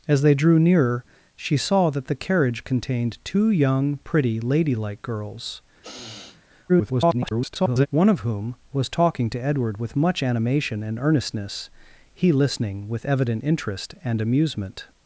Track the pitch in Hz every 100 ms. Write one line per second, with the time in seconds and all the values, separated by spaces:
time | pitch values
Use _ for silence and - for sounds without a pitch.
0 | - 143 147 139 160 160 165 180 123 120
1 | - _ _ - - 143 - 196 170 143
2 | - 139 - 185 131 117 - 127 - 123
3 | 120 - - 196 220 190 135 135 143 139
4 | - 160 127 110 117 147 156 113 107 104
5 | - 110 104 113 - - _ _ - 127
6 | 120 110 - - _ _ - 180 - 127
7 | 170 123 123 113 127 - 180 120 139 143
8 | 208 160 110 104 110 123 _ 139 123 -
9 | 170 - 117 123 131 147 117 101 117 143
10 | 170 175 131 120 117 143 - 107 110 113
11 | 143 156 - 113 101 - - - - -
12 | _ - 185 139 139 - 107 98 101 113
13 | 139 135 123 110 139 160 - 95 - -
14 | 123 113 113 131 160 - 95 - - _